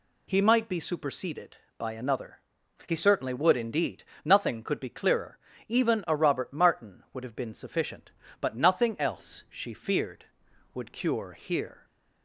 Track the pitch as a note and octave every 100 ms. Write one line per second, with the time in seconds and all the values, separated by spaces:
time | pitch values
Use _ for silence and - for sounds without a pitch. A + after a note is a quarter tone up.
0 | _ _ - F#3+ G3+ A3+ A3+ F3 - E3+
1 | C#3+ - F#3 A2 G#2 - _ _ A2+ A2+
2 | C3 C3 F#2+ - _ _ _ _ - D#3+
3 | G3+ G3+ C3 B2+ D#3+ B2+ A2+ C#3 D#3 F#2
4 | - - D3 G3 E3 A#2 - C#3 B2+ -
5 | F#3+ B2 F2 - _ - - A#3+ A#3 A3
6 | E3+ D3+ D3+ B2+ B2 C#3+ F#3+ - G#2+ F#2
7 | _ C#3 A#2+ A2 A#2 G#2+ - E3+ C#3+ E2
8 | - _ - - C3+ A2+ D#3+ F3+ A#3 G#3
9 | C#3 F2+ - - - - B2 A2 - F#3+
10 | G2+ F2+ - _ _ - _ B2+ A#2 -
11 | E3+ A#2+ F#2+ F2 - E3+ G#2+ - _ _
12 | _ _